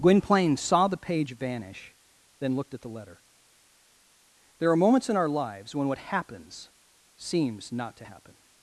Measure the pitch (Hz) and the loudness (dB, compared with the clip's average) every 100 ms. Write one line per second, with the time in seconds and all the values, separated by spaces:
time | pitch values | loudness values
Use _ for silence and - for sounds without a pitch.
0 | 165 196 - 202 175 135 - 175 196 180 | 8 6 4 2 4 0 2 4 4 0
1 | - 165 139 120 131 120 95 98 - _ | -4 -4 -4 -6 -6 -6 -10 -16 -20 _
2 | _ _ _ _ 135 131 139 123 120 113 | _ _ _ _ -2 -2 -4 -12 -12 -14
3 | 104 87 _ _ _ _ _ _ _ _ | -16 -20 _ _ _ _ _ _ _ _
4 | _ _ _ _ _ _ 165 165 196 254 | _ _ _ _ _ _ 2 4 6 4
5 | - 202 160 147 120 101 107 147 139 135 | 2 0 0 -2 -4 -8 -8 -4 -2 -4
6 | - 190 - 98 80 - - _ _ _ | -4 -6 -6 -16 -18 -20 -20 _ _ _
7 | _ _ - 175 135 104 - 120 117 - | _ _ -4 -2 0 -4 -10 -8 -8 -12
8 | 113 87 - _ _ _ | -20 -20 -20 _ _ _